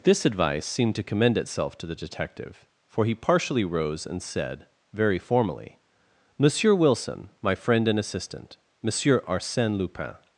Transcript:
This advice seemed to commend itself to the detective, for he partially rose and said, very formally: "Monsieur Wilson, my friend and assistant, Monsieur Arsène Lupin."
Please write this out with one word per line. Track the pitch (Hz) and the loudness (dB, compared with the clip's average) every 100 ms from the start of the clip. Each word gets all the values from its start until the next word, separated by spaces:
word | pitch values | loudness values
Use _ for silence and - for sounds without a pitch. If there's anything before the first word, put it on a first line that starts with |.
This | 180 196 | 4 4
advice | 151 95 80 73 | 2 2 0 0
seemed | - - 117 | -4 0 0
to | 107 | 0
commend | - 104 120 98 | -4 2 4 4
itself | 67 - 73 - | -2 -4 -4 -4
to | 85 | -10
the | |
detective, | 80 78 - - - - - _ _ _ | -8 -10 -8 -8 -8 -14 -16 _ _ _
for | - | -2
he | 113 | -2
partially | 110 - 170 - 135 | 0 2 2 2 -2
rose | 92 82 78 78 - | 0 -2 -2 -4 -6
and | 90 | -8
said, | - 90 67 69 - _ _ | -6 -6 -6 -8 -16 _ _
very | 107 107 90 | -2 0 0
formally: | - 123 104 62 53 _ _ _ _ _ _ - | 0 0 0 -4 -14 _ _ _ _ _ _ 2
"Monsieur | 143 - 220 | 2 4 2
Wilson, | 196 156 117 - - 98 _ | 4 4 2 -4 -10 -14 _
my | 101 95 | -2 0
friend | - 113 113 | 2 2 2
and | 107 | 0
assistant, | 101 92 - - - - _ _ | -2 -8 -8 -14 -16 -20 _ _
Monsieur | 113 - 143 123 - | -4 0 2 2 2
Arsène | 90 - - 113 104 | -4 -2 -2 0 0
Lupin." | 90 - 67 - _ | -4 -6 -10 -12 _